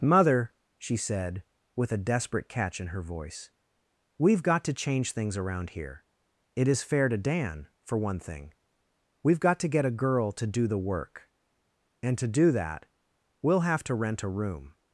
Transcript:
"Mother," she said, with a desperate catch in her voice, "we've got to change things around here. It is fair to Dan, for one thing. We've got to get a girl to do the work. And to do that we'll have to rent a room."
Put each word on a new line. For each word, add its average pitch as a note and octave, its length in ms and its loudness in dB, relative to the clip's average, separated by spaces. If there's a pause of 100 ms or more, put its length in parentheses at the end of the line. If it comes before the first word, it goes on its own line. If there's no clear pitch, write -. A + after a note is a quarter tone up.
"Mother," C#3+ 500 6 (280)
she - 180 -2
said, F#2 460 -4 (320)
with B2 160 -2
a A2+ 60 0
desperate A#2 520 -2
catch G2 320 -4
in F2+ 60 -6
her F2 160 -6
voice, E2 480 -10 (680)
"we've F#3+ 240 4
got E3+ 220 2
to D3+ 100 -2
change C3 380 0
things G#2+ 260 -2
around F#2 340 -4
here. C#2+ 340 -10 (520)
It B2+ 120 4
is C3+ 140 2
fair C#3 280 2
to A2+ 80 0
Dan, G2 500 -2 (160)
for A#2 140 -2
one G2+ 200 0
thing. D2 360 -12 (680)
We've D#3+ 180 4
got F3+ 200 2
to F3 80 -2
get C#3+ 160 2
a C3 60 2
girl A#2+ 420 0
to - 140 -4
do A2+ 220 0
the G#2 100 0
work. F#2 520 -4 (720)
And B2 160 0
to B2 100 -2
do D3 240 4
that D#2+ 340 -4 (560)
we'll F3 180 4
have E3 240 0
to C3+ 100 -2
rent A2 280 -2
a G#2 60 -4
room." F#2 460 -4 (200)